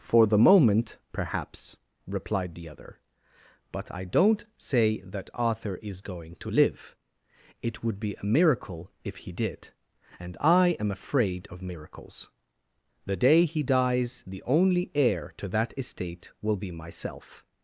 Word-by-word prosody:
"'For 115 -1 +5
the 105 0 +3
moment, 115 - +6 0.2
perhaps,' - - -3 0.3
replied 90 -3 -3
the 85 -1 -10
other, 75 - -15 0.7
'but - - -7
I 90 - -6
don't 200 - +3
say 110 -4 +3
that 95 0 -8
Arthur 115 -4 -1
is 100 -2 -8
going 85 -4 -10
to - - -8
live; - - +1 0.7
it 115 -1 -5
would 110 -4 -2
be 105 -2 -4
a - - -10
miracle 110 - +2
if - - -7
he - - -10
did, - - -5 0.5
and 90 0 -10
I 175 +3 +5
am 105 -1 -1
afraid 100 -3 -1
of 90 +1 -12
miracles. 85 -4 -9 0.8
The 100 - -2
day 155 - +6
he 155 -1 -2
dies 125 -1 +1
the 95 0 -9
only 180 +6 +2
heir 105 - +1
to 100 - -6
that 110 +4 -1
estate 90 -9 -2
will 105 -1 0
be 95 -2 -7
myself.' 80 0 -5
110 Hz, 150 wpm, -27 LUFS, 90-130 Hz, 0.8 s, moment